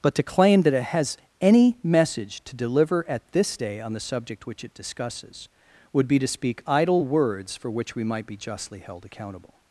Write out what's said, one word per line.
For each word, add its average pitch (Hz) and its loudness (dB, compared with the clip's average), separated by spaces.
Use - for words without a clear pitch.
But 147 0
to 143 0
claim 196 4
that 151 4
it 127 -2
has 151 -2
any 233 6
message 160 0
to 131 -14
deliver 147 0
at 127 -6
this - 0
day 107 -6
on 110 -8
the 110 -6
subject 117 -8
which 120 -12
it - -18
discusses, - -12
would 131 4
be 139 4
to 131 0
speak - -4
idle 160 2
words 120 -2
for 120 -8
which 113 -6
we 120 -4
might 110 -4
be 104 -12
justly 101 -12
held 90 -16
accountable. 98 -16